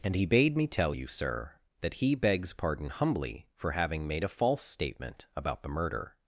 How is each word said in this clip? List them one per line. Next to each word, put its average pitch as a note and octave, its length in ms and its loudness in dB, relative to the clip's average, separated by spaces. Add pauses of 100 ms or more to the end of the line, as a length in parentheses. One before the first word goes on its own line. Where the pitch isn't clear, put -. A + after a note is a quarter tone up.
And F#2+ 120 2
he F#2+ 100 4
bade C#3 320 6
me D3+ 100 2
tell D#2 280 2
you, B1+ 140 -6
sir, A#1+ 460 -2 (280)
that - 140 -2
he C3+ 200 2
begs G2 380 2
pardon D2+ 360 -2
humbly E2 640 -2
for - 160 -4
having D#2 360 -2
made D#2 160 0
a G2 60 -2
false B2+ 320 0
statement - 720 -4
about D2 280 -4
the C#2+ 60 -6
murder. D2 460 -4 (120)